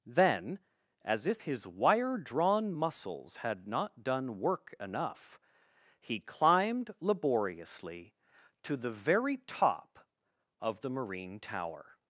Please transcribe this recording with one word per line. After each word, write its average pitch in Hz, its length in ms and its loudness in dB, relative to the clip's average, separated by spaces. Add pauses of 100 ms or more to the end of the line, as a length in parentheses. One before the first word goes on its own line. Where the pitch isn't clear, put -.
Then, 127 540 4 (440)
as 110 220 -2
if 214 180 -2
his 131 260 -4
wire 202 500 2
drawn 190 560 0
muscles 123 680 -6
had 101 300 -6
not 123 360 -4
done 131 360 -2
work 165 400 -2
enough, 104 600 -6 (600)
he 110 200 -6
climbed 202 800 2
laboriously 101 1120 -2 (480)
to 147 140 -2
the 120 140 -4
very 190 480 0
top - 680 0 (520)
of 107 220 -2
the 135 80 -4
marine 98 500 -6
tower. 85 580 -8 (120)